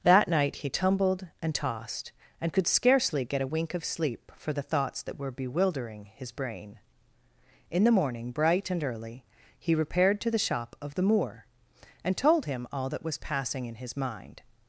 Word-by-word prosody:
That 185 +4 +8
night 145 -4 +2
he 140 - -4
tumbled 185 +3 +2
and 160 -1 -1
tossed, 115 -5 -4 0.3
and 165 0 -2
could 190 -1 +2
scarcely 250 - +5
get 135 +3 -2
a 135 - 0
wink 160 +4 -2
of 175 - -3
sleep 150 -8 -3
for 150 - -4
the 145 - -2
thoughts 140 -2 -1
that - - -9
were 135 -1 -4
bewildering 125 - -2
his 125 -1 -9
brain. 115 -4 -7 0.9
In 180 +5 +3
the 235 - +7
morning, 125 - +1
bright 165 +8 +2
and 175 -3 -1
early, 115 -2 -6 0.3
he 165 -2 +1
repaired 180 +6 +3
to 230 - 0
the 225 - +2
shop 120 - -1
of 145 0 -8
the 180 - -1
Moor, 190 - +1 0.6
and 185 +2 0
told 310 +1 +4
him 125 -3 -4
all 135 -2 -3
that - - -6
was 160 -2 -3
passing 135 -3 -3
in 115 -1 -9
his 125 +2 -8
mind. 130 -5 -6
145 Hz, 190 wpm, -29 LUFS, 125-180 Hz, 0.9 s, That